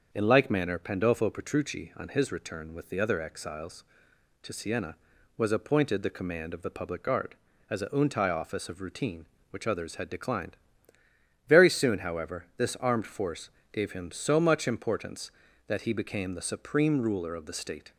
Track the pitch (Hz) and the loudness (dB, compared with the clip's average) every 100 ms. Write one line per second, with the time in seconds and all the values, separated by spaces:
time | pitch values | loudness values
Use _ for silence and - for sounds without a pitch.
0 | _ 101 104 135 - 101 87 87 - 95 | _ -2 6 6 6 -2 0 -4 -4 2
1 | 110 117 107 - - 147 143 - - - | 2 4 0 -2 -2 -2 -2 -8 -10 -12
2 | 87 - 139 85 - 82 80 80 - 90 | -4 -2 -2 -4 -8 -12 -10 -12 -6 -2
3 | 110 92 80 - 87 76 85 - _ _ | 0 0 -4 -8 -10 -8 -10 -14 _ _
4 | _ _ _ _ - - 98 117 80 - | _ _ _ _ -14 -8 -4 -4 -4 -12
5 | _ _ _ - 110 107 - 147 143 98 | _ _ _ -2 2 2 4 2 4 2
6 | 98 - 92 85 80 85 92 - 87 87 | -2 -4 -6 -4 -8 -8 -8 -8 -8 -4
7 | - 120 - - _ _ _ 104 98 139 | 0 -2 -2 -12 _ _ _ -6 -2 2
8 | 143 113 98 80 80 98 - 85 92 - | 2 2 2 0 -2 -6 -8 -8 -10 -4
9 | 127 82 82 _ _ 101 113 90 82 - | -6 -6 -14 _ _ -6 -2 -2 -4 -8
10 | 90 90 - 110 82 - _ _ _ _ | -8 -6 -4 -4 -6 -14 _ _ _ _
11 | _ _ _ _ - 156 180 - 131 98 | _ _ _ _ 8 10 10 6 2 2
12 | 87 85 80 87 - - 123 - 127 117 | -2 -4 -4 -8 -12 -4 -2 0 0 0
13 | 101 - 92 76 - _ _ - 101 92 | -2 -4 -4 -4 -14 _ _ -4 -4 -4
14 | 85 - - 156 170 156 - 113 - 98 | -10 -6 2 4 6 4 2 -2 -2 -4
15 | 95 - - _ _ _ - 104 117 104 | -4 -12 -14 _ _ _ -6 -4 -2 -4
16 | 98 107 95 87 - 104 - 147 151 147 | -4 -4 -4 -6 -6 -8 -2 2 4 4
17 | 113 98 82 85 78 85 - 78 - | 2 0 -2 -8 -8 -10 -8 -10 -12